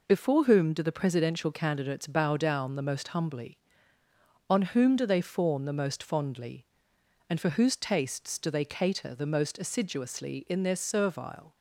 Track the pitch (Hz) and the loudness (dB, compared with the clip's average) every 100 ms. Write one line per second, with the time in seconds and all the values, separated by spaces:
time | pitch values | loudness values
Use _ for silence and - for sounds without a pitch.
0 | - 196 - 294 262 202 160 160 160 - | 2 2 4 4 8 6 6 0 -2 0
1 | 190 170 160 165 160 - 160 143 135 139 | 2 4 2 0 -4 -2 -2 -2 -4 -6
2 | - 147 151 147 156 143 131 139 139 139 | -2 0 2 2 0 0 -2 -4 -4 -4
3 | - 175 165 131 120 - _ _ _ _ | -4 -4 -4 -6 -12 -16 _ _ _ _
4 | _ _ _ _ _ 196 185 240 254 262 | _ _ _ _ _ 2 4 4 4 4
5 | 208 180 - - 170 139 139 143 139 - | 2 2 0 0 0 0 -2 -2 -2 -4
6 | - 156 143 120 120 127 _ _ _ _ | -2 -2 -2 -6 -12 -14 _ _ _ _
7 | _ _ _ 165 175 156 254 - - 185 | _ _ _ -2 0 2 2 2 0 0
8 | 131 - - - 165 147 147 - 180 190 | 0 -6 -10 -6 -2 -2 -4 0 0 0
9 | 139 123 147 151 147 - 180 - 196 143 | -8 -6 -2 0 0 -4 -6 -4 -4 -4
10 | 123 - 139 135 - 180 185 185 - 208 | -6 -8 -8 -8 -4 -2 0 -2 -2 0
11 | 202 131 123 - - _ | 0 -2 -10 -12 -20 _